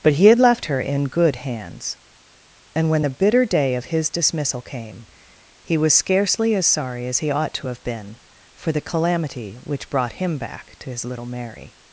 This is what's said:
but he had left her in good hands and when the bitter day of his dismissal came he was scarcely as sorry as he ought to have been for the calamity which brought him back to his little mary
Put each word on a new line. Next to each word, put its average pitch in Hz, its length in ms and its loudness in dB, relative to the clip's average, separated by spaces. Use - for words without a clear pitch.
but 151 100 6
he 170 140 6
had 233 120 8
left 240 260 4
her 135 160 -2
in 143 240 0
good 151 320 2
hands 113 600 -8
and 165 160 0
when 156 140 2
the 147 80 0
bitter 214 340 4
day 143 300 2
of 123 120 -4
his 160 240 -2
dismissal 143 520 -2
came 113 440 -12
he 170 140 0
was 151 180 4
scarcely 202 600 2
as 190 120 0
sorry 127 400 -2
as 127 120 -2
he 151 120 -2
ought 143 240 -2
to - 140 -6
have 123 160 -6
been 110 360 -8
for - 180 -4
the 151 80 0
calamity 160 840 -2
which - 280 -6
brought 127 220 0
him 175 260 -2
back - 420 -10
to 135 100 -10
his 120 140 -8
little 123 220 -8
mary 123 480 -10